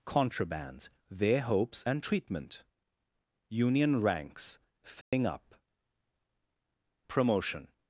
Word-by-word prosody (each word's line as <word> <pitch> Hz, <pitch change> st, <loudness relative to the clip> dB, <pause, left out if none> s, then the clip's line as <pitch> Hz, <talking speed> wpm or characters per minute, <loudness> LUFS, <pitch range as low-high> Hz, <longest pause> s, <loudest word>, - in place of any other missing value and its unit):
"Contrabands," 80 Hz, -, -2 dB, 0.2 s
their 105 Hz, +8 st, +3 dB
Hopes 120 Hz, -3 st, +1 dB
and 135 Hz, +5 st, -1 dB
Treatment. 100 Hz, -, -4 dB, 0.8 s
Union 125 Hz, +3 st, +3 dB
Ranks 85 Hz, -9 st, -1 dB, 0.2 s
Filling 130 Hz, -2 st, -2 dB
Up. 75 Hz, -, -6 dB, 1.5 s
Promotion. -, -, +1 dB
115 Hz, 75 wpm, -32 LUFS, 85-135 Hz, 1.5 s, their